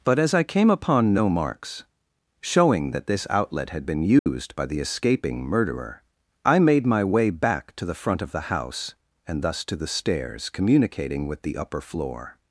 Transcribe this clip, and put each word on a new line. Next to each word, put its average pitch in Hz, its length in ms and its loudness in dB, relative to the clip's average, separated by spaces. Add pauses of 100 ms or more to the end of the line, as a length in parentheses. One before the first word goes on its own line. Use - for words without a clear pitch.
But 127 140 2
as 156 160 2
I 175 80 4
came 208 300 4
upon 123 420 4
no 101 160 4
marks 82 540 -4 (600)
showing 117 460 4
that 67 160 -6
this - 240 -2
outlet 92 400 -2
had 78 160 -8
been 78 160 -2
used 82 540 2
by 71 100 -4
the 73 140 -6
escaping 69 640 -2
murderer, 65 580 -4 (420)
I 147 140 4
made 151 300 4
my 110 160 2
way 107 260 2
back 85 460 -4
to - 100 -8
the 87 80 -6
front 92 300 -4
of 76 80 -10
the 78 180 -8
house 64 460 -6 (320)
and 78 160 -4
thus 80 220 -4
to - 100 -6
the 78 120 -8
stairs 65 640 -4
communicating 90 760 0
with 73 160 -8
the 76 120 -6
upper 78 260 -8
floor. 65 540 -8 (160)